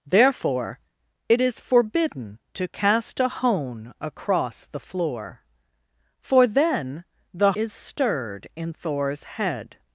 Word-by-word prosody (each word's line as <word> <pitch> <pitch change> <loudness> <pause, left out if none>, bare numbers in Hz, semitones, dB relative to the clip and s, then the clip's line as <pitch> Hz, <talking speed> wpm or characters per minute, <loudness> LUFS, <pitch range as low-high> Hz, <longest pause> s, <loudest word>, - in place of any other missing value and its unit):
Therefore 185 - +3 0.5
it 230 +2 +6
is 255 -2 +1
forbidden 230 - +1 0.2
to 185 - -2
cast 210 +6 +1
a 255 0 +3
hone 135 - -2
across 155 - -2
the 145 - -9
floor, 155 -11 -5 0.8
for 255 -1 +6
then 205 - 0 0.3
the 200 +2 +4
is 220 +1 -2
stirred 130 - -2
in 165 0 -6
Thor's 145 -3 -3
head. - - -5
180 Hz, 115 wpm, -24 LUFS, -, 0.8 s, it